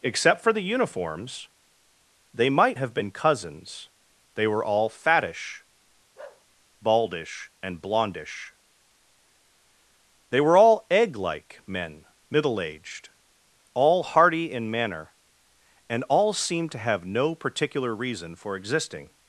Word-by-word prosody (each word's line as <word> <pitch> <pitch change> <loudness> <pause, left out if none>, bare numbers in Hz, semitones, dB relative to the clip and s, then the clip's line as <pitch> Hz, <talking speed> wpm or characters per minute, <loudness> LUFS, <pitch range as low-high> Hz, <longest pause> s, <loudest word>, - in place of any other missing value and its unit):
Except - - +3
for 230 - +4
the 220 -2 -3
uniforms, 180 - -4 0.9
they - - +2
might 240 - +4
have 130 -4 -5
been 100 - -4
cousins 155 +5 -3 0.5
they 110 - +1
were 110 0 -1
all 105 +1 +1
fattish, - - -1 1.2
baldish 110 -7 -1
and 90 -4 -9
blondish. 110 -3 -4 1.8
They - - +2
were 165 +5 +6
all 225 0 +8
egg 225 - +3
like 95 - -8
men, 85 -5 -8 0.2
middle 145 -8 0
aged, 75 0 -10 0.6
all 155 +7 +4
hearty 165 0 +4
in 115 -3 -6
manner 100 -9 -4 0.8
and 115 +2 -3
all 210 0 +3
seemed 165 -3 -2
to 130 - -10
have 110 -6 -2
no 150 +12 -1
particular 140 -7 -3
reason 105 -8 -7
for 100 +2 -8
existing. 125 - -5
120 Hz, 120 wpm, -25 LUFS, 100-160 Hz, 1.8 s, all